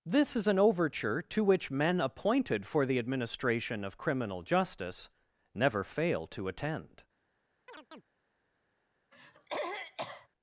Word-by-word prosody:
This 280 - +3
is 220 -3 0
an 205 -2 +5
overture 175 -7 +3
to 215 +4 -1
which 195 -4 +4
men 155 +7 +2
appointed 190 - +1
for 140 +4 +2
the 130 -1 +2
administration 120 -2 -1
of 95 0 -9
criminal 120 - -2
justice 185 - -1 0.4
never - - +2
fail - - -1
to - - -8
attend. - - -6
155 Hz, 105 wpm, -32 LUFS, 120-195 Hz, 0.4 s, an